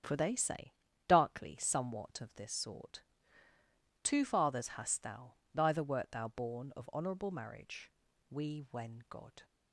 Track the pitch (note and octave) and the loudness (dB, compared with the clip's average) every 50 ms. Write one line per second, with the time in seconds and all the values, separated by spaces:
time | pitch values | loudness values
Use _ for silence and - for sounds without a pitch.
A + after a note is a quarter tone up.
0 | - - D3 C#3+ D#3 F#3 B3+ - - - - - - - _ _ _ _ _ _ | -2 -2 0 2 2 0 2 0 -2 -2 -2 -6 -8 -14 _ _ _ _ _ _
1 | _ - F#3 E3 D3 - _ - - - - - - - - C#3 B2+ B2 A#2 G#2 | _ 8 10 10 10 6 _ -10 -10 -10 -8 -4 0 2 2 2 0 0 -4 -6
2 | G2 - _ - A#2+ - _ - G2+ G#2 - - - A2+ G2+ - - - - - | -8 -8 _ -10 -10 -10 _ -12 -8 -6 -4 -4 -4 -6 -8 -10 -12 -14 -16 -20
3 | _ _ _ _ _ _ - - - - _ _ _ _ _ _ _ _ _ _ | _ _ _ _ _ _ -20 -20 -20 -20 _ _ _ _ _ _ _ _ _ _
4 | _ - C#4+ C#4+ C#4 - - G3 D#3+ D3 C3 B2 A2 - - - A2 - - - | _ 2 4 4 4 4 4 6 6 4 4 0 -4 -4 -8 -8 -4 -4 -4 -4
5 | - A2+ G#2 A2+ B2 B2 - _ _ _ - D3+ D#3 D#3+ D3+ D#3+ D3+ C#3 C#3 B2+ | -4 -8 -8 -8 -12 -16 -20 _ _ _ 2 4 4 4 4 2 0 0 0 0
6 | - _ - A#2 A2+ A2+ - - B2 A#2 A#2+ A#2+ C3 C#3 - - - - - D3 | 0 _ -4 -4 -4 -4 -2 -4 -4 -4 -4 -6 -8 -8 -10 -10 -12 -6 -4 -2
7 | E3 F#3+ F#3+ F#3+ G3+ G3+ F3+ C#3 A2 A2 - - - - - - - - _ _ | -2 -2 -2 -2 -4 -4 -4 -4 -6 -8 -10 -14 -14 -12 -12 -14 -14 -16 _ _
8 | _ _ _ _ _ _ C3 C#3+ D3+ D3+ D3+ D3+ C#3+ - - B2 A#2 A2+ A2+ A#2 | _ _ _ _ _ _ -4 -2 -2 -2 -2 -6 -8 -6 -6 -6 -6 -6 -10 -14
9 | A#2+ _ - A2 A2 A2 _ - - _ _ _ _ _ | -14 _ -14 -14 -14 -14 _ -20 -20 _ _ _ _ _